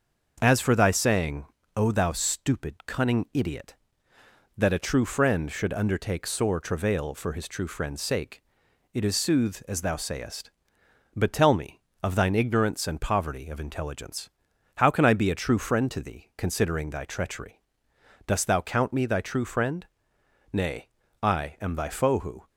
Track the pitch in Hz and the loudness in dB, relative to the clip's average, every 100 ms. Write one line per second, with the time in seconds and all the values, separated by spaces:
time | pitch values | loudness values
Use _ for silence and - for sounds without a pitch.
0 | _ _ _ - 117 131 - 110 101 - | _ _ _ 2 4 4 4 6 6 4
1 | 127 104 80 71 71 _ _ - 110 107 | 2 2 0 -4 -10 _ _ 0 2 2
2 | 87 80 - - - 127 76 - - - | 0 0 -4 -2 -2 -2 -4 -10 -10 -2
3 | 123 117 - 147 87 71 - _ _ _ | 0 0 0 -2 -2 -6 -14 _ _ _
4 | _ _ - _ _ - 101 92 - 139 | _ _ -20 _ _ 0 2 2 2 2
5 | 113 - 139 95 76 - 95 104 104 95 | 2 2 2 2 -2 -4 -4 0 0 0
6 | - 87 - - 110 87 - 85 101 92 | -2 -4 -4 -2 0 0 -2 -2 0 0
7 | 73 69 87 80 - - 90 - 76 71 | -2 -6 -6 -6 -8 -8 -8 -6 -6 -6
8 | - 117 73 - _ _ _ _ _ 127 | -4 -4 -4 -14 _ _ _ _ _ -2
9 | 104 98 - 151 113 92 - 95 90 80 | 0 0 2 2 2 -2 -8 -4 -2 -4
10 | - 73 57 - - _ _ _ _ _ | -6 -8 -8 -14 -16 _ _ _ _ _
11 | _ - 104 - 156 101 - _ _ _ | _ -2 -2 6 6 6 0 _ _ _
12 | 98 92 95 104 120 113 107 - - 80 | -2 2 4 4 2 2 2 -2 -6 -4
13 | - 104 80 65 71 73 73 - 76 67 | 0 0 0 -8 -10 -8 -8 -8 -8 -10
14 | - - - _ _ _ _ - 127 - | -12 -12 -14 _ _ _ _ 2 2 6
15 | 139 107 98 80 - 113 - 117 127 - | 4 6 2 0 2 0 2 0 0 -4
16 | 69 57 _ - 92 - 92 80 76 71 | -10 -16 _ -6 -4 0 0 0 -4 -8
17 | 67 - 87 - - _ _ _ _ _ | -8 -6 -6 -6 -14 _ _ _ _ _
18 | _ _ - 98 - 92 - 120 127 131 | _ _ -4 -2 2 0 2 0 0 0
19 | 127 98 - 131 120 - 120 170 - _ | 0 -2 -2 -4 -2 -2 -2 -4 -10 _
20 | _ _ _ _ _ 101 87 60 - _ | _ _ _ _ _ -2 -2 -4 -14 _
21 | _ _ 107 87 73 - 95 80 76 - | _ _ 0 0 -4 -6 -6 -4 -6 0
22 | 131 123 92 62 _ | 0 0 -4 -12 _